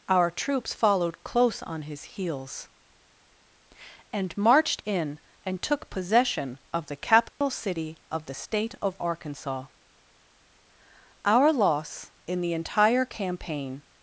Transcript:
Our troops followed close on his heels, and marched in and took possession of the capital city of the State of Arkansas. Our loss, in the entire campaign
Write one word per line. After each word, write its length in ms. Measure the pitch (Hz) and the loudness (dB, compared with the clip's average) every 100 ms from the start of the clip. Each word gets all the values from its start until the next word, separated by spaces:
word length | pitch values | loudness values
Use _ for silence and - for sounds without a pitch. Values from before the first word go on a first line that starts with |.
| - | 2
Our 220 | 185 170 | 2 2
troops 420 | - - 277 - | 0 -2 -2 -2
followed 500 | - 214 196 175 - | 2 2 4 0 -4
close 380 | - 240 247 - | -2 2 2 2
on 220 | - 160 | -8 -8
his 200 | 151 147 - | -8 -12 -12
heels, 540 | - 180 139 135 - - _ _ _ _ _ _ _ _ _ _ - - - _ | -6 -4 -4 -8 -14 -16 _ _ _ _ _ _ _ _ _ _ -20 -20 -20 _
and 240 | 208 185 | -4 -4
marched 460 | - 214 277 311 - | 2 4 4 4 -4
in 340 | - 190 151 151 _ _ | -2 -2 -2 -6 _ _
and 160 | - 185 | -8 -6
took 280 | - 294 - | -2 -2 -2
possession 720 | 196 180 220 254 - 135 123 _ | -8 2 2 2 -2 -6 -8 _
of 140 | 170 160 | -6 -6
the 80 | |
capital 540 | 190 - 226 - _ 285 | -10 4 4 4 _ -4
city 480 | - 202 165 156 160 _ | -4 -6 -4 -6 -10 _
of 160 | 160 | -8
the 100 | 156 | -6
State 420 | - - 208 226 - | -12 -4 -2 -2 -2
of 140 | 196 - | -4 -2
Arkansas. 640 | 170 165 156 143 143 131 139 _ _ _ _ _ _ _ _ _ _ _ _ - _ _ | -4 -4 -6 -8 -6 -6 -8 _ _ _ _ _ _ _ _ _ _ _ _ -20 _ _
Our 280 | 202 226 294 | 2 6 6
loss, 580 | 285 190 147 156 - - _ | 6 4 4 -2 -14 -16 _
in 160 | - 180 | -4 -2
the 120 | 175 | 0
entire 520 | 165 165 - 214 247 | -2 -2 2 4 4
campaign 800 | 254 - 185 180 - 147 135 135 _ _ | 0 -4 -4 -4 -6 -6 -6 -10 _ _